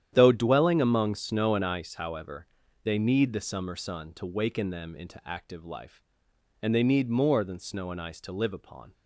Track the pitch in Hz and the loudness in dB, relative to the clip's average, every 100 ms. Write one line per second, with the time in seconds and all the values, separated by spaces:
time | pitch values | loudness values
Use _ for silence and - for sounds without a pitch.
0 | _ - 127 113 120 135 170 170 123 117 | _ 8 8 8 4 4 6 4 4 2
1 | 107 101 - 110 110 104 92 90 85 - | 0 -4 -4 0 2 0 0 -4 -8 -10
2 | 85 80 78 73 - _ _ _ 107 107 | -8 -8 -10 -14 -16 _ _ _ -4 0
3 | 110 135 135 104 - 98 92 87 - 85 | 2 4 2 0 -6 -8 -8 -8 -10 -10
4 | 78 - 92 95 110 113 98 85 82 82 | -12 -12 -8 -4 -4 -2 -6 -6 -10 -14
5 | 87 - - 90 _ 85 82 69 62 _ | -16 -16 -12 -12 _ -16 -12 -14 -14 _
6 | _ _ _ _ _ _ 107 113 123 139 | _ _ _ _ _ _ 0 2 4 2
7 | 123 120 147 127 95 87 - 98 90 90 | 2 0 2 2 0 -8 -10 -8 -8 -8
8 | 82 82 - 92 110 92 - 67 - _ | -10 -12 -12 -4 -4 -4 -16 -20 -20 _